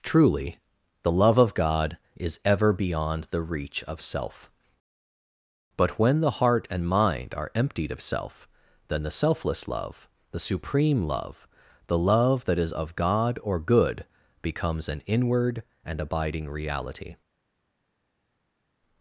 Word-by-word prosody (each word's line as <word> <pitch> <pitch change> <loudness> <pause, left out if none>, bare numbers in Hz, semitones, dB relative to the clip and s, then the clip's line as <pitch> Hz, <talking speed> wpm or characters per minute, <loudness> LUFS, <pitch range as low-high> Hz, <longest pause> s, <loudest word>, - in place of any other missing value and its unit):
Truly, 160 -5 +4 0.5
the 85 - +2
Love 105 +7 +6
of 120 -5 +7
God 80 -2 0 0.2
is 85 -2 -4
ever 105 +1 +4
beyond 80 -4 -3
the 85 - -3
reach 80 -4 -5
of - - -8
self, - - -4 1.3
but - - +1
when 130 +8 +4
the 150 -3 +1
heart 120 -2 +3
and 90 -2 -3
mind 95 - +1
are - - -6
emptied 115 - -1
of - - -8
self - - -4 0.4
then 75 0 -2
the 75 - -5
selfless 160 +2 +1
Love, - - -8 0.2
the - - -6
supreme 145 - +1
Love, 75 - -6 0.4
the 85 - +1
Love 120 +8 +3
that 90 -1 +1
is 80 -1 -1
of 80 +1 -6
God 110 +7 +1
or 100 -4 -1
Good 115 +10 +3 0.4
becomes 80 -2 -3
an 75 -1 -5
inward 120 +1 +1 0.2
and 80 -1 -6
abiding 75 0 -4
reality. 75 -2 -7
90 Hz, 135 wpm, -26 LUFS, 80-120 Hz, 1.3 s, of